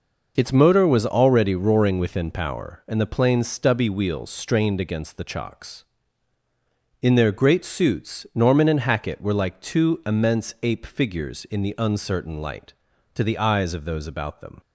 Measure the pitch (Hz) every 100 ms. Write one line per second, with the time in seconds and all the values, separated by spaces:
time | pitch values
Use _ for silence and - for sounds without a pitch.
0 | _ _ _ - 120 131 156 190 180 120
1 | 107 113 131 123 98 90 101 110 104 92
2 | 90 95 82 - 78 60 50 - - 110
3 | 107 - 127 123 117 - 135 123 117 98
4 | 95 73 - - - 113 107 95 90 82
5 | 80 - - - 50 - - - _ _
6 | _ _ _ _ _ _ _ _ _ _
7 | 123 123 113 98 135 175 - - 170 85
8 | - - - 117 117 139 156 151 123 110
9 | 95 76 101 104 92 - - 165 165 165
10 | - 107 113 113 - - 120 110 - -
11 | 127 87 71 60 - 107 98 - 110 104
12 | - 92 78 78 76 55 - _ _ _
13 | _ - 107 110 110 104 90 85 73 80
14 | 76 73 73 - 50 87 _